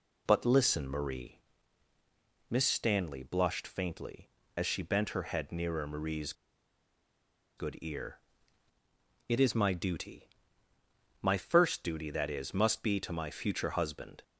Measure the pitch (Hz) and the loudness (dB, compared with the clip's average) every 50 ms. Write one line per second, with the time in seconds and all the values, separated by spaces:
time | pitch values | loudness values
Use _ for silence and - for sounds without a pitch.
0 | _ _ _ _ _ - 107 - - 120 127 135 123 - - 80 71 67 67 73 | _ _ _ _ _ 4 4 4 6 6 6 6 6 4 2 0 -2 -2 -2 -2
1 | 71 69 67 64 - - - _ _ _ _ _ _ _ _ _ _ _ _ _ | -2 -2 -2 -4 -6 -10 -14 _ _ _ _ _ _ _ _ _ _ _ _ _
2 | _ _ _ _ _ _ _ _ _ _ 113 127 - - - - - 113 104 101 | _ _ _ _ _ _ _ _ _ _ 0 2 2 2 0 0 2 2 2 2
3 | 90 78 71 65 65 - - 90 90 87 - - - - - - 92 87 78 - | 0 -2 -6 -8 -8 -2 2 2 2 2 2 -2 -10 -8 -4 -4 -4 -4 -4 -6
4 | 71 57 - - 95 _ _ _ _ _ _ - 90 - - - 87 - 101 101 | -8 -10 -10 -12 -20 _ _ _ _ _ _ -4 -2 -2 -2 -4 -2 0 0 0
5 | 107 - - 95 87 - - 85 73 - 87 85 85 85 82 78 76 73 73 76 | 0 0 -2 -4 -2 0 -2 -4 -2 -2 -4 -2 -2 0 0 -2 -2 -4 -4 -4
6 | 78 80 80 78 76 71 - _ _ _ _ _ _ _ _ _ _ _ _ _ | -2 -2 -2 -2 -4 -6 -8 _ _ _ _ _ _ _ _ _ _ _ _ _
7 | _ _ _ _ _ _ _ _ _ _ _ _ 82 76 71 - - 80 76 67 | _ _ _ _ _ _ _ _ _ _ _ _ -6 -6 -6 -6 -8 -6 -6 -6
8 | 58 57 - - _ _ _ _ _ _ _ _ _ _ _ _ _ _ _ _ | -6 -8 -12 -16 _ _ _ _ _ _ _ _ _ _ _ _ _ _ _ _
9 | _ _ _ _ _ - 120 117 135 123 - 117 104 98 92 87 - 95 90 80 | _ _ _ _ _ -2 2 4 4 4 4 2 2 2 0 0 0 -2 -2 -2
10 | - 107 107 - - _ _ _ _ _ _ _ _ _ _ _ _ _ _ _ | -6 -10 -12 -16 -18 _ _ _ _ _ _ _ _ _ _ _ _ _ _ _
11 | _ _ _ _ - 95 98 95 - - - 170 175 - - - - 87 80 78 | _ _ _ _ 0 0 0 0 0 4 6 6 6 6 0 -4 -4 -4 -4 -4
12 | 78 76 73 76 73 73 73 69 69 - - 95 107 110 - - - 107 101 98 | -6 -4 -2 -2 -2 -2 -2 -6 -6 -4 2 2 4 4 2 0 0 0 0 0
13 | - - 87 82 78 76 - - - 104 95 - - 82 - 87 85 76 76 - | -2 -4 -4 -4 -4 -4 -8 -4 -4 -2 -2 0 -2 -2 0 0 -2 -2 -4 -10
14 | 57 50 50 - - _ _ | -12 -12 -14 -18 -20 _ _